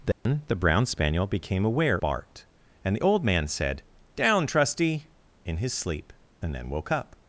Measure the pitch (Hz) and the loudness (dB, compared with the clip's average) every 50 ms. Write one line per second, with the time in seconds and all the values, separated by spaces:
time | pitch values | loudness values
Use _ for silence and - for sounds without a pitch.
0 | - - 98 _ _ 113 143 151 151 - 113 87 87 82 78 98 127 - - - | 0 -2 -2 _ _ 0 0 0 0 -2 -2 2 4 4 4 4 2 0 0 0
1 | 80 76 78 85 95 98 104 90 80 - 98 92 101 110 117 143 165 147 98 85 | 0 2 2 0 0 0 -2 -4 -2 -2 0 0 0 0 0 0 0 0 0 0
2 | - 76 69 60 - _ _ - - _ _ _ _ - _ _ - 95 98 113 | 0 -2 -2 -4 -6 _ _ -20 -20 _ _ _ _ -20 _ _ -2 -2 0 2
3 | - 190 208 208 160 104 92 85 76 73 - - 76 69 69 67 - - - - | 2 2 2 2 2 2 2 2 0 -2 -4 -2 -2 -2 -2 -6 -10 -20 -20 -20
4 | - _ _ - - 226 214 196 160 - - 156 147 - - - 170 160 160 151 | -20 _ _ 0 2 2 2 2 0 2 2 2 2 2 0 0 0 0 0 -4
5 | - - - _ _ _ _ _ _ 87 80 82 110 127 - - - 90 80 76 | -8 -14 -20 _ _ _ _ _ _ -6 -4 -2 -4 -4 -4 -4 -4 -4 -4 -4
6 | - - - - - _ _ _ - 82 69 64 60 64 69 78 78 - 160 139 | -8 -14 -20 -20 -20 _ _ _ -6 -6 -4 -6 -6 -6 -6 -6 -2 -2 -4 -4
7 | - - - _ _ | -4 -10 -20 _ _